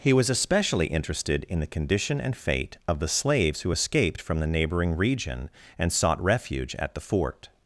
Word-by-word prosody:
He 135 - +5
was 130 0 +5
especially 195 - +3
interested 75 -1 -2
in 85 - -3
the 75 - -3
condition 100 - -1
and 130 -3 -3
fate 65 - -3
of 85 -4 0
the 80 - -2
slaves 80 - +2
who - - -2
escaped - - +1
from 80 -1 -3
the 80 - -1
neighboring 80 +1 0
region 95 - -1 0.3
and 85 +1 +1
sought 85 - +2
refuge 65 -2 0
at - - -5
the - - -9
fort. - - -3
85 Hz, 190 wpm, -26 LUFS, 75-130 Hz, 0.3 s, He